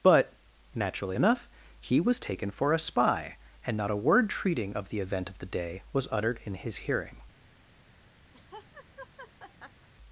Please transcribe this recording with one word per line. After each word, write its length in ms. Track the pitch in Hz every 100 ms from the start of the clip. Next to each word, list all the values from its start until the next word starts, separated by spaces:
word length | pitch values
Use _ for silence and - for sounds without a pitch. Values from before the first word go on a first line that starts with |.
But, 300 | 185 156 - - - - -
naturally 440 | 117 98 - 95
enough, 340 | 95 185 247 - - - -
he 200 | - 131
was 180 | 196 247
taken 320 | - 98 101
for 220 | - 139
a 60 | 160
spy, 580 | - - 214 165 156 - - -
and 120 | - 107
not 140 | 104
a 60 | 104
word 340 | 120 214 214
treating 440 | - 196 139 101 104
of 140 | 98
the 100 | 107
event 300 | 95 95 90
of 80 | -
the 80 | 92
day 360 | 92 85 92 -
was 160 | 139 -
uttered 280 | 110 110 120
in 100 | -
his 240 | 95 120 -
hearing. 440 | - 120 80 - - - - - - - - - - - - - - 427 - 587 - - 539 - 466 - 339 - - - - - -